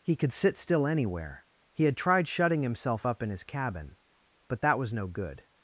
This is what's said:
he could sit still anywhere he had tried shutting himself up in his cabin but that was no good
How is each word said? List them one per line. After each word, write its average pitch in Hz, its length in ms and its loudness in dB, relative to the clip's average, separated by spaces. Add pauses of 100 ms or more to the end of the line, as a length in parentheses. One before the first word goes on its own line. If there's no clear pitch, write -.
he 170 140 0
could 139 180 -2
sit - 240 2
still 147 300 2
anywhere 87 580 -2 (280)
he 156 120 2
had 139 100 4
tried 180 320 2
shutting 165 360 2
himself 120 420 -2
up 123 180 0
in 110 80 -2
his 95 140 -6
cabin 92 540 -6 (500)
but 120 140 -4
that 143 160 4
was 120 160 -2
no 101 140 -2
good 87 360 -8 (200)